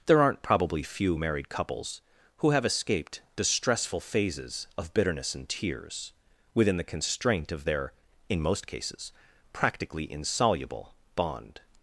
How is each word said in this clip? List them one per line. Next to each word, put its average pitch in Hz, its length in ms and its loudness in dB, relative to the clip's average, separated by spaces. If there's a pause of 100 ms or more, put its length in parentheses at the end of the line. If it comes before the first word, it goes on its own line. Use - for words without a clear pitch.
There 156 160 8
aren't 139 200 4
probably 85 420 2
few 90 340 0
married 78 340 -2
couples - 520 -6 (360)
who 151 140 2
have 139 140 4
escaped - 560 -2 (140)
distressful - 640 0
phases 73 680 -4 (100)
of 80 160 -8
bitterness 85 420 0
and 67 140 -12
tears, - 640 -6 (420)
within 101 220 6
the 85 60 -2
constraint 85 680 -2
of 73 140 -6
their, 73 280 -2 (360)
in 85 120 0
most 82 260 0
cases, - 440 -10 (420)
practically - 580 -2
insoluble 71 840 0 (220)
bond. 64 460 -4 (220)